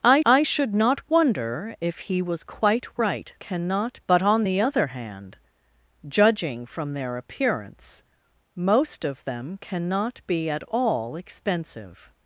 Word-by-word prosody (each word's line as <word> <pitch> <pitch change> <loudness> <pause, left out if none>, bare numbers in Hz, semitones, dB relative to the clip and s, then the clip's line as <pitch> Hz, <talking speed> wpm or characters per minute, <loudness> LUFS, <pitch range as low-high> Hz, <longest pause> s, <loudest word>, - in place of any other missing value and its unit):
"I 265 +5 +8
I 260 +5 +8
should 285 -7 +2
not 245 +8 +2
wonder 220 - +2
if 170 0 -4
he 185 -1 0
was 170 -2 -4
quite 220 +3 +1
right 225 -4 -1
cannot. 195 +5 -3
But, 180 0 +5
on 215 +3 +4
the 190 0 +1
other 255 - +2
hand, 105 -7 -11 0.7
judging 165 - +3
from 145 +2 -6
their 130 -3 -5
appearance, 245 - -4 0.5
most 200 - +2
of 140 -2 -5
them 135 +8 -7
cannot 195 +5 -3
be 165 -3 -1
at 150 0 -3
all 220 - -1
expensive." 165 - -6
185 Hz, 135 wpm, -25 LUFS, 145-225 Hz, 0.7 s, I